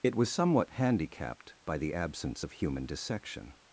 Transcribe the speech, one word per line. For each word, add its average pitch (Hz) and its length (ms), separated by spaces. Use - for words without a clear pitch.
It 127 120
was 117 160
somewhat 175 400
handicapped 82 800
by 80 140
the 76 160
absence 76 500
of 78 120
human 67 340
dissection. 69 680